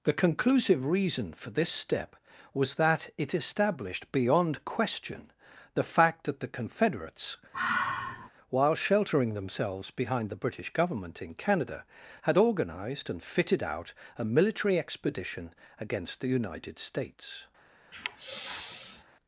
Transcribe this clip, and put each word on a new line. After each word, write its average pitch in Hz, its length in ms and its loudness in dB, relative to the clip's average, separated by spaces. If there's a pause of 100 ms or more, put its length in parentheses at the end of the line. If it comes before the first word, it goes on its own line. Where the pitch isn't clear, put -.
The 147 100 2
conclusive 185 680 4
reason 151 480 0
for 107 200 -12
this 151 200 0
step - 440 -4 (400)
was 135 200 2
that 160 440 2
it 151 160 -2
established 147 760 -2
beyond 143 540 4
question - 640 -4 (440)
the 139 80 2
fact - 400 4
that - 160 -4
the 127 80 -6
Confederates, 120 920 -2 (1120)
while 143 260 4
sheltering 151 580 2
themselves 98 560 -4
behind 117 400 -2
the 95 120 -8
British - 280 -4
Government 139 520 -2
in 82 140 -10
Canada, 156 500 0 (380)
had 156 140 4
organized 135 720 0
and 90 140 -6
fitted - 400 0
out 82 300 -6 (240)
a 120 80 -2
military 185 540 2
expedition - 760 -6 (240)
against 104 400 -6
the 131 100 -2
United 92 480 -2
States. - 720 -8 (1800)